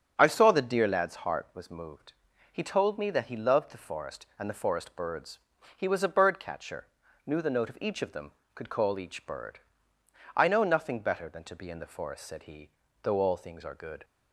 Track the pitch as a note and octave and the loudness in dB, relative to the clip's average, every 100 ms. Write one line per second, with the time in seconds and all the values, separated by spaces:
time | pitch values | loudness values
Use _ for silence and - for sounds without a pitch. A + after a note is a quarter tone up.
0 | _ - D3+ - A3 E3 A#2+ A#2+ G#2+ F#2+ | _ 4 6 10 8 8 2 2 4 2
1 | E2+ - F2+ D#2+ - F2+ - E2 E2 D2 | 0 -4 -4 -4 -4 -16 -12 -10 -12 -14
2 | - _ _ _ _ - E3 G3 G3+ G#3+ | -20 _ _ _ _ -10 0 2 2 0
3 | G#3 D3+ A2+ A#2 A2+ C#3+ - - - D#2 | -2 -2 -4 -2 4 4 2 -20 -10 -8
4 | C#2 - - - G#2 G#2 G#2+ E2+ - - | -8 -14 -20 -8 -8 -2 -2 -2 -4 -8
5 | E2+ D#2+ - - _ _ - _ F#3+ F#3+ | -6 -6 -12 -18 _ _ -20 _ -2 0
6 | F#3+ F#3+ F#3+ F3 - C#2+ - C#2+ - _ | 2 4 4 2 -12 -12 -10 -12 -14 _
7 | _ _ - D#3 D#3+ B2 A2+ - G#3+ G3 | _ _ -4 -2 0 0 -2 -4 -8 -6
8 | - D2+ D2 _ _ - A#2 - G2+ G2 | -8 -8 -12 _ _ -14 -8 0 0 0
9 | F2+ - - C2+ A1+ - _ _ _ _ | -8 -12 -10 -8 -10 -14 _ _ _ _
10 | _ _ - - E3 G#3 G3+ D#3+ - A#2+ | _ _ -6 2 4 4 4 2 0 -4
11 | G2+ F2+ E2 E2 - F2 F2+ E2 E2 - | -2 -4 -6 -12 -14 -14 -12 -10 -12 -8
12 | D2+ C#2 - D#2+ - D2+ D2+ _ _ _ | -8 -8 -12 -14 -14 -18 -20 _ _ _
13 | A2+ G2+ F#2+ F2+ F2 E2 D#2+ D2 D#2+ D2+ | -2 2 2 0 -6 -12 -12 -12 -12 -12
14 | - _ _ | -16 _ _